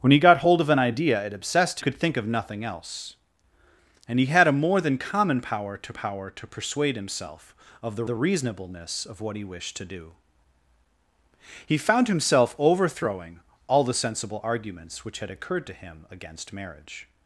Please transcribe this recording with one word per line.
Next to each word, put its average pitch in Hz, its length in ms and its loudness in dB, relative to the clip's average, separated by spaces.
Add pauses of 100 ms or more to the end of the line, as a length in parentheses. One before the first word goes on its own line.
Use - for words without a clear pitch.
When 131 100 6
he 147 80 10
got 170 200 10
hold 170 220 6
of 151 80 0
an 147 100 6
idea 120 440 0
it 104 100 -6
obsessed - 480 0
could - 160 -2
think 165 220 -2
of 107 100 -2
nothing 110 380 -4
else, - 500 -12 (960)
and 120 100 2
he 131 60 6
had 170 220 6
a 151 40 6
more 165 300 2
than 143 160 0
common 180 420 0
power 101 380 -6
to - 160 -16
power 98 400 -8
to - 160 -16
persuade 139 500 -4
himself 95 580 -12 (280)
of 113 140 -6
the 117 100 -2
the 120 100 -2
reasonableness 107 920 -4
of 107 160 -14
what 107 160 -6
he 104 60 -8
wished 90 340 -12
to 101 80 -10
do. 85 280 -14 (1500)
He 156 100 2
found 233 300 4
himself 147 500 2
overthrowing 123 800 0 (300)
all 139 160 4
the 127 100 0
sensible 107 500 -4
arguments 104 640 -6
which 110 140 -12
had 101 100 -8
occurred 151 380 -8
to 95 60 -14
him 80 380 -18
against 82 420 -16
marriage. 85 540 -14 (200)